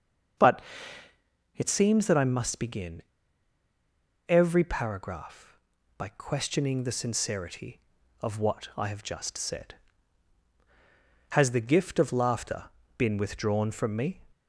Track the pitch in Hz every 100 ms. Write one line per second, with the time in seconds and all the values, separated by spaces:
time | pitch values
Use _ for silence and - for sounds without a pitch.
0 | _ _ _ _ - - - - - -
1 | - _ _ _ _ - - - 202 220
2 | 202 156 131 127 117 - 117 117 87 82
3 | _ _ _ _ _ _ _ _ _ _
4 | _ _ - 175 175 175 175 - 113 98
5 | - 85 - - - _ _ _ _ _
6 | 101 - - 143 - - 139 131 127 -
7 | 120 110 - 101 85 - 110 - _ _
8 | _ _ 117 107 107 - - - 104 104
9 | - 78 - - - - - - _ _
10 | _ _ _ _ _ _ _ _ _ _
11 | _ _ _ - 135 123 113 165 - -
12 | 143 123 123 117 - - - _ _ -
13 | 117 104 101 - 110 104 107 - 117 107
14 | 147 185 - _